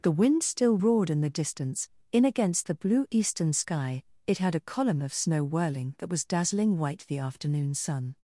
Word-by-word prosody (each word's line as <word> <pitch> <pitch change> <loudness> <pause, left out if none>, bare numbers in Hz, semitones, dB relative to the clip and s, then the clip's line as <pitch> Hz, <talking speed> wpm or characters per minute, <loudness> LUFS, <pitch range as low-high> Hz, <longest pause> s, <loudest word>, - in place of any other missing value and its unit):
The 175 - +4
wind 245 - +4
still 245 -8 +3
roared 210 -3 +3
in 150 - +1
the 150 0 +1
distance, 140 -2 -4 0.2
in 235 +1 +6
against 225 -10 +2
the 175 - -2
blue 225 - +1
eastern 200 -8 +1
sky 135 -4 -2 0.2
it 200 -2 +2
had 185 -2 0
a 160 - -1
column 230 - -1
of 140 0 -6
snow 155 -4 +1
whirling 140 -4 -2
that - - -9
was 170 -6 0
dazzling 195 +5 +1
white 150 -2 -4
the 145 -2 -3
afternoon 140 +2 -3
sun. 135 -3 -4
165 Hz, 195 wpm, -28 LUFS, 145-205 Hz, 0.2 s, in